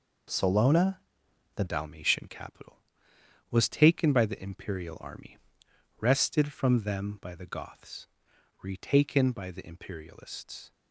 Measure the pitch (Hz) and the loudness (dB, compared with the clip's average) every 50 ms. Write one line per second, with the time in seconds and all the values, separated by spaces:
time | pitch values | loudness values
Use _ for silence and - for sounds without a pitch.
0 | _ _ _ _ _ - - - - 92 95 104 113 131 151 165 185 190 190 _ | _ _ _ _ _ -10 -4 0 0 2 4 4 4 6 4 4 2 2 -2 _
1 | _ _ _ _ _ _ _ _ _ _ _ - 98 85 85 76 76 76 80 80 | _ _ _ _ _ _ _ _ _ _ _ -6 -4 -2 -2 -4 -6 -6 -12 -6
2 | 76 - - - - - - - - - _ - - - - _ _ _ _ _ | -2 -2 -2 -2 -4 -14 -12 -12 -12 -14 _ -16 -20 -20 -20 _ _ _ _ _
3 | _ _ _ _ _ _ _ _ _ _ - 117 - - - - 156 160 170 - | _ _ _ _ _ _ _ _ _ _ 2 2 2 2 4 8 8 8 8 6
4 | - 151 135 127 113 104 113 - - 98 95 - - - 98 95 87 82 80 - | 0 2 4 4 2 2 -2 -6 -8 -10 -10 -8 -6 -6 -6 -4 -6 -8 -10 -10
5 | 73 71 - - - - - - _ _ _ _ _ _ _ _ _ _ _ _ | -12 -12 -14 -14 -16 -18 -20 -20 _ _ _ _ _ _ _ _ _ _ _ _
6 | 107 120 139 - - - - 151 143 143 - - - 127 123 117 101 104 101 95 | 2 2 4 4 2 0 2 0 0 0 -2 0 2 4 4 4 2 -2 -4 -2
7 | 98 104 104 - - 90 87 82 90 87 - 80 73 - - _ - - - - | -4 -6 -8 -8 -12 -12 -12 -12 -12 -8 -8 -8 -8 -10 -14 _ -20 -18 -18 -18
8 | - _ _ _ _ _ _ _ _ _ _ _ - 98 95 - - - - 143 | -18 _ _ _ _ _ _ _ _ _ _ _ -8 -8 -8 -8 -4 4 4 4
9 | 143 - - 139 127 127 117 104 95 92 87 92 - 80 87 - - - 90 80 | 4 4 2 2 2 2 0 -4 -8 -10 -10 -10 -12 -12 -14 -14 -12 -12 -12 -12
10 | 78 - - - - - - - - - - - - - _ _ _ _ | -12 -14 -18 -18 -16 -14 -14 -14 -14 -14 -16 -16 -16 -20 _ _ _ _